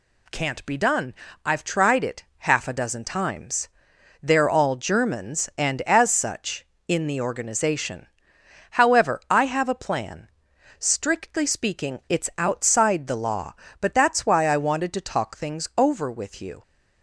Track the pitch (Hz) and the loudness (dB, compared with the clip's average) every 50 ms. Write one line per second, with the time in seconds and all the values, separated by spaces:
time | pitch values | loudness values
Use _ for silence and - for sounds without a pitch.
0 | _ _ _ _ _ _ - - 160 147 123 - - - 139 139 190 247 302 262 | _ _ _ _ _ _ -8 -6 -4 -4 -6 -8 -8 -8 -4 0 0 2 2 0
1 | 151 127 - - - - - _ _ 156 156 151 - - - 202 190 208 240 175 | -2 -6 -10 -16 -20 -20 -20 _ _ -2 -2 -2 -4 -6 0 4 4 4 4 2
2 | 143 113 - - _ _ _ _ - - 135 123 - - 123 131 123 117 - 117 | 0 -4 -6 -8 _ _ _ _ 2 2 2 2 2 -4 -4 -4 -4 -4 -4 -8
3 | 113 - - 185 190 156 104 78 - 120 - - - _ _ _ _ _ _ _ | -10 -8 -6 -4 -4 -4 -6 -8 -10 -8 -8 -8 -8 _ _ _ _ _ _ _
4 | _ _ _ _ - 139 160 156 151 110 135 156 147 135 131 123 - - 185 226 | _ _ _ _ 2 4 4 4 4 4 4 4 4 2 0 -4 -2 0 0 0
5 | 254 226 139 107 92 107 147 - - - _ - 147 139 135 127 - 131 185 226 | 2 0 -2 -6 -8 -8 -6 -6 -6 -6 _ -2 -2 -2 -2 -2 0 4 4 4
6 | 240 233 - - - 113 - - - - - - _ _ _ _ _ - 175 165 | 6 4 2 -2 -2 -4 -6 -8 -10 -10 -10 -10 _ _ _ _ _ -2 -2 0
7 | 160 147 143 135 120 123 120 123 117 113 110 - - 156 156 143 - - 95 - | 0 -2 -2 -2 -4 -4 -4 -6 -8 -8 -4 -2 0 0 0 -2 -4 -8 -10 -12
8 | - _ _ _ _ _ _ _ _ _ - - - _ - - 240 240 247 240 | -16 _ _ _ _ _ _ _ _ _ -20 -20 -20 _ 2 4 4 6 6 6
9 | 196 139 120 - _ _ 185 220 269 262 247 269 269 247 254 _ - - 180 135 | 4 4 -2 -6 _ _ 2 2 2 2 0 -2 0 -2 -2 _ -4 -4 -4 -4
10 | 107 - - 85 107 _ _ _ _ _ _ _ _ - - _ - - - - | -4 -8 -12 -14 -18 _ _ _ _ _ _ _ _ -20 -16 _ -2 -2 -2 0
11 | - 294 330 320 - _ - 320 302 277 - - - 214 180 - - 135 131 - | 0 -2 -2 -2 -4 _ -4 -4 -2 -2 -2 -2 -2 -4 -2 -4 -6 -6 -6 -10
12 | _ _ 175 160 - - - - 170 190 196 _ - - - 233 220 214 196 160 | _ _ -2 -2 -2 -6 -6 -2 -2 -2 -2 _ 0 2 4 4 4 4 2 0
13 | 139 131 127 113 113 113 107 98 85 73 - _ - - - _ - 196 _ 254 | -2 -4 -4 -2 -2 -2 -2 -4 -6 -8 -14 _ -20 -20 -10 _ -4 0 _ 4
14 | 277 320 - - - 226 185 165 160 156 147 147 143 147 151 156 175 180 - 196 | 2 4 2 -2 2 2 4 4 4 4 2 2 2 0 0 0 -2 -4 -4 -8
15 | _ - - - - - - - 165 151 151 160 160 - _ - 254 294 294 208 | _ -2 -2 -2 -2 -2 -6 -10 -8 -8 -6 -8 -10 -4 _ 2 2 2 2 0
16 | 151 127 117 120 101 - - - - 92 - - _ _ _ _ _ _ _ _ | -4 -6 -4 -6 -10 -10 -10 -12 -10 -12 -12 -12 _ _ _ _ _ _ _ _